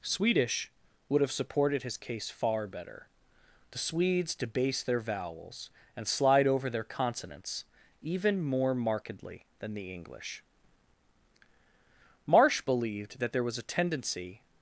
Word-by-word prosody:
Swedish 200 - +2 0.4
would 145 +2 +4
have 140 -2 +2
supported 145 -2 +1
his 125 -3 -5
case 115 -4 -6
far 110 -2 -1
better: 95 - -13 0.6
the - - -6
Swedes 180 +1 +1
debase 130 +2 -1
their 120 -1 +1
vowels 105 -7 -7 0.3
and - - -8
slide 135 0 +6
over 135 -1 +2
their 115 -2 -3
consonants 120 +1 -5 0.4
even 185 +4 0
more 130 -4 +1
markedly 110 -3 -4
than 105 0 -8
the 95 -3 -8
English. 85 -2 -11 1.8
Marsh - - +8
believed 115 -2 -2
that 120 -2 -2
there 125 -1 +1
was 120 -1 -3
a - - -7
tendency 125 - -2
125 Hz, 125 wpm, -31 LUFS, 110-140 Hz, 1.8 s, Marsh